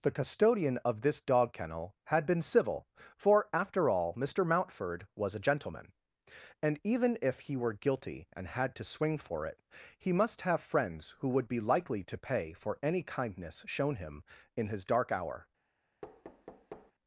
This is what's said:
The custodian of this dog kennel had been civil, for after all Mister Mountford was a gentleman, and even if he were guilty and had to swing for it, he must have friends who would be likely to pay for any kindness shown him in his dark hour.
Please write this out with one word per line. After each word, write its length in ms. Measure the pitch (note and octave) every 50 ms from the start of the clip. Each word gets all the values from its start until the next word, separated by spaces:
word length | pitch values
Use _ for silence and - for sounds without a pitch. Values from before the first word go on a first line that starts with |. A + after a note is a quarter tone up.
| -
The 140 | D3 C3+
custodian 600 | - C3+ - - - G#3 A3+ B3 G#3 E3 C3+ B2+ A#2+
of 220 | _ B2 A#2 G#2+
this 200 | A2 D3 D3 -
dog 320 | _ - C3 B2 B2 A#2 -
kennel 420 | - F2 D#2+ D#2+ E2 E2 F#2 _ _ _
had 180 | - D#3 D#3+ D3+
been 160 | D#3 F3+ E3+
civil, 460 | D#3+ - - A#3 - A2 E2 - - _ _
for 520 | - - - _ _ - G3+ G#3 G#3 G3+ - -
after 340 | E3 G3 - - G3 E3
all 280 | B2+ G2+ F2+ E2+ E2+ F2
Mister 260 | A#2 C3+ C#3 - - F#3
Mountford 640 | E3 E3 F3+ - - - - G2+ F2 F2 F2 G2+ _ _
was 200 | - G#2 G2 G2
a 100 | G#2 G2+
gentleman, 480 | C#3 D3 D3 - F#2 E2 - - - _ _ _ _ _ _ _ - - - - - - _
and 220 | - D3+ D3+ - _
even 360 | G3+ A#3+ B3 B3 A#3+ A#3 -
if 200 | - C3 B2 -
he 140 | - - C#3+
were 180 | B2+ A#2+ A#2 G#2+
guilty 540 | G2+ - C#3 C3+ C3 - - C#2+ C2+ - _ -
and 140 | - F#2
had 260 | E2+ - B2 C3 C3 -
to 140 | - A2 -
swing 280 | - - D#3 D#3 D#3 C#3+
for 260 | - - E2+ D2+ D#2
it, 160 | D#2 - _ _ _ - - - - - _
he 120 | - F#3+
must 300 | F3 F3+ G#3+ A#3 - -
have 180 | - F#3 E3+ D3+
friends 520 | - - - D3+ B2 F#2 E2 D#2 - - - _
who 100 | - C3+
would 180 | B2 C3+ A#2
be 120 | - B2 A#2
likely 440 | G#2 A2 C3 F3+ F3 - B2 G2+ F#2
to 120 | - -
pay 340 | - - - C3+ A2 E2+ D#2+ E2
for 260 | - - G#2+ G2 -
any 220 | - D3+ F3 F#3 -
kindness 600 | - - - B2+ A2+ F#2 F#2 F2 D#2+ - - -
shown 300 | - - - C#3 D3 C#3+
him 260 | F#2+ E2 D2+ D2 D2 - _ - - - _ _
in 120 | B2 A2+ G2
his 140 | A2 G2 F#2
dark 280 | - A#2+ A#2+ B2 -
hour. 360 | A2 F#2 F2 D2+ B1 - - _ _ _ _ _ _ _ _ _ _ _ - - - _ _ - - _ _ - - _ _ _ - - - _ _ _ _